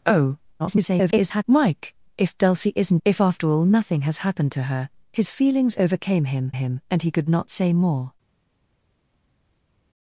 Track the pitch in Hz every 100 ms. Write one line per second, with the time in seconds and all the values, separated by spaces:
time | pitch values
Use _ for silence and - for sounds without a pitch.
0 | - 190 135 143 - _ 170 208 190 180
1 | 180 214 190 214 208 285 247 143 - _
2 | - - 185 _ 190 180 208 - 190 170
3 | 202 196 190 - 160 151 175 220 208 156
4 | 143 160 196 185 143 139 131 131 135 -
5 | _ - 214 - 269 269 254 - 180 180
6 | - 185 139 135 131 127 127 127 _ 175
7 | 165 165 147 165 - - 180 175 180 139
8 | 131 _ _ _ _ _ _ _ _ _
9 | _ _ _ _ _ _ _ _ _ _